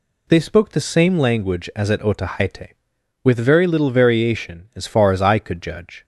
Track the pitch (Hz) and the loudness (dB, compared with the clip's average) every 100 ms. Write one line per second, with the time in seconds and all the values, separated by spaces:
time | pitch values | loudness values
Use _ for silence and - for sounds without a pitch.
0 | _ _ _ 165 - 214 - 156 - 165 | _ _ _ 0 2 0 0 -6 -2 0
1 | 175 180 127 117 98 90 - - 101 104 | 0 2 0 0 -2 -6 -8 -6 -2 0
2 | 107 98 90 - 98 - - _ _ _ | -2 -4 -8 -4 -4 -4 -20 _ _ _
3 | _ _ 131 120 120 160 180 160 147 123 | _ _ 0 2 2 2 2 0 0 2
4 | 123 113 117 110 - 85 92 - - 113 | 4 2 0 -2 -8 -18 -18 -16 -4 2
5 | 101 92 95 107 - 87 85 78 85 - | 2 2 0 0 -4 -10 -10 -14 -16 -20